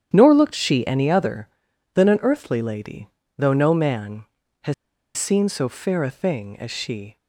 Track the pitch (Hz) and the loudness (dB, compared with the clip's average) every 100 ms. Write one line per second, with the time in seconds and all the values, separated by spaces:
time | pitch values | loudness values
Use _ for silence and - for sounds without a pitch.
0 | _ 180 277 294 294 - - 135 - 135 | _ 6 8 6 2 -2 -2 -2 0 -2
1 | 139 185 113 110 104 _ _ _ _ - | 0 0 -2 -8 -16 _ _ _ _ 2
2 | 196 208 247 294 - 120 113 107 104 - | 4 4 0 -2 -2 -4 -4 -8 -12 -16
3 | 107 _ _ - 139 139 147 165 151 117 | -18 _ _ -2 0 2 2 2 0 -2
4 | 104 107 - _ _ _ - 143 _ _ | -8 -14 -18 _ _ _ -8 -8 _ _
5 | _ - - 202 202 - 127 - - 180 | _ -10 -2 0 0 -2 -6 -4 -4 -2
6 | 135 - 190 135 101 104 117 - - 110 | -4 -4 -4 -4 -8 -14 -12 -10 -8 -10
7 | 101 _ | -12 _